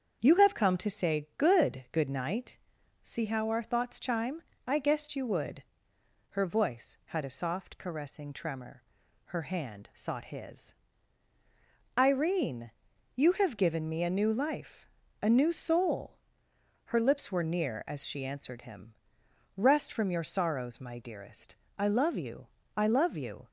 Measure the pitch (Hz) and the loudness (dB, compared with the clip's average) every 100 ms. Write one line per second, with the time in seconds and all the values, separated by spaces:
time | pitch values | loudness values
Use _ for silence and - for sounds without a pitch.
0 | _ _ 240 349 403 - 202 180 208 - | _ _ 4 8 6 6 2 2 0 0
1 | 170 156 147 - 311 381 143 131 - 165 | 0 0 -4 2 4 6 4 -2 -4 0
2 | 139 139 127 214 254 - _ _ _ _ | 0 -2 -2 -4 -6 -16 _ _ _ _
3 | - - 214 220 220 226 226 240 240 - | -4 -2 0 -2 0 -2 0 -2 -2 -6
4 | - 226 233 320 _ _ - 294 285 302 | -2 -2 -2 -6 _ _ -2 0 2 0
5 | - 277 254 185 139 160 - _ _ _ | 0 -4 -2 0 -2 -8 -16 _ _ _
6 | _ _ _ - 185 214 175 117 - - | _ _ _ -4 0 2 0 -2 -10 -12
7 | _ 165 139 - 170 185 - - 185 160 | _ -6 -4 -2 -2 -4 -8 -10 -8 -6
8 | 143 - 147 143 160 131 123 127 _ _ | -8 -8 -10 -6 -6 -6 -10 -16 _ _
9 | _ _ _ 175 139 180 127 101 107 - | _ _ _ -6 -4 -4 -6 -10 -16 -10
10 | - 127 - 135 101 - - _ _ _ | -6 -6 -8 -10 -10 -12 -14 _ _ _
11 | _ _ _ _ _ _ _ _ _ - | _ _ _ _ _ _ _ _ _ 2
12 | 269 269 320 381 202 120 117 _ _ _ | 4 4 2 2 0 -4 -10 _ _ _
13 | _ - 302 359 381 226 175 160 156 160 | _ 2 4 4 0 4 2 2 -2 -2
14 | 175 185 214 220 302 202 - - - _ | 0 2 2 2 -2 -4 -10 -20 -20 _
15 | _ _ 214 240 311 330 - 330 370 160 | _ _ 4 6 4 2 2 2 2 0
16 | - _ _ _ _ _ _ _ - 233 | -6 _ _ _ _ _ _ _ -2 2
17 | 233 294 - 185 160 175 143 110 - 143 | 2 2 0 -2 0 0 -2 -4 -6 -6
18 | - 143 131 143 - 120 - 98 110 - | -6 -4 -6 -6 -8 -10 -12 -14 -16 -20
19 | _ _ _ _ _ - 233 294 - - | _ _ _ _ _ 2 4 4 0 -2
20 | 202 170 156 - 170 143 123 - 127 120 | 0 0 -2 0 0 -2 -4 -8 -10 -10
21 | 117 104 101 - - - _ - 208 208 | -10 -12 -12 -14 -14 -16 _ -2 0 2
22 | 311 247 127 120 123 _ _ - 214 240 | 2 0 -6 -10 -16 _ _ 0 4 4
23 | 339 185 120 90 - | 2 0 -6 -8 -12